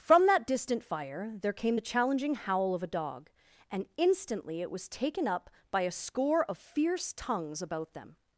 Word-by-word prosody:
From 335 +3 +9
that 385 -5 +6
distant 255 -3 0
fire 160 +10 -6
there 205 -1 +1
came 230 +3 +1
the 225 - +2
challenging 260 +5 +2
howl 190 -4 +1
of 180 - -4
a 180 - -6
dog, 150 -5 -5 0.4
and 195 0 -4
instantly 305 - +1
it 175 - -5
was 185 0 -8
taken 300 +5 -2
up 180 -5 -2 0.2
by 195 - +2
a 180 0 +1
score 290 - +1
of - - -6
fierce 335 +4 -1
tongues 165 -10 -4
about 160 -2 -6
them. - - -15
220 Hz, 185 wpm, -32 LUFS, 180-285 Hz, 0.4 s, From